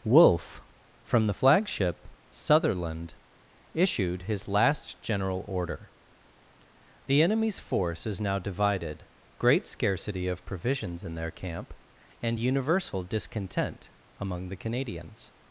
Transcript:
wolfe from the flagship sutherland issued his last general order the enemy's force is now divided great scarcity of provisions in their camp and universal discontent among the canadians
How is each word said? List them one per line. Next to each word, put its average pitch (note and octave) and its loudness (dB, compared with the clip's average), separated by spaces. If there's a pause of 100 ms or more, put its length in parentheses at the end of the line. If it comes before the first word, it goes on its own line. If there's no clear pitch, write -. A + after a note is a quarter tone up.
wolfe A2 6 (400)
from A2 4
the G2+ 2
flagship C3 2 (220)
sutherland F2+ 0 (600)
issued F#2 0
his G2+ -4
last A2 0
general F#2+ -2
order F2+ -4 (1160)
the C#3 4
enemy's G#3+ 2
force F2+ -2
is G2+ -4
now G2 0
divided F#2 -2 (340)
great B2+ 2
scarcity F#2 -2
of F2+ -4
provisions F#2 -4
in E2 -6
their E2 -4
camp F2+ -8 (500)
and A#2 -2
universal B2+ 0
discontent G#2 -4 (300)
among F#2 -4
the F#2 -6
canadians A2 -6 (180)